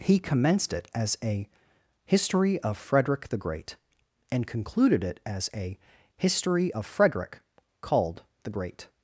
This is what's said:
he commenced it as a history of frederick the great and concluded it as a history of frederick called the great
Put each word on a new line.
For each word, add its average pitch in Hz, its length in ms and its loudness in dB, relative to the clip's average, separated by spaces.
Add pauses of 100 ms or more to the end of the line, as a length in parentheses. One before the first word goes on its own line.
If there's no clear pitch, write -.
he 196 160 4
commenced 156 560 2
it 85 220 -6
as 113 280 0
a 104 240 -2 (580)
history 196 560 2
of 107 140 -2
frederick 139 520 2
the 117 100 -2
great 80 380 -6 (560)
and 123 160 0
concluded 156 560 2
it 90 240 -4
as 98 260 -4
a 98 240 -8 (400)
history 180 560 0
of 107 140 -6
frederick - 560 0 (400)
called 87 400 0 (220)
the 113 60 -8
great 104 380 -8 (160)